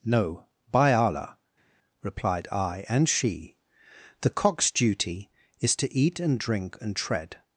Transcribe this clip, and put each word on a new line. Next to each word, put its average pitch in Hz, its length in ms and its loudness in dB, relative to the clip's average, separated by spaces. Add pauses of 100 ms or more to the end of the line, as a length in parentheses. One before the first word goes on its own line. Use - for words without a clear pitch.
"No, 107 420 0 (260)
by 139 220 6
Allah!" 110 440 0 (640)
replied 92 480 -4
I, 95 380 -4
and 139 220 2
she, 85 480 -4 (640)
"The - 80 2
cock's - 420 0
duty 98 580 -2 (300)
is - 160 0
to - 180 -4
eat 147 280 2
and 147 180 2
drink 101 400 -4
and 104 160 -6
tread.' - 460 -6 (160)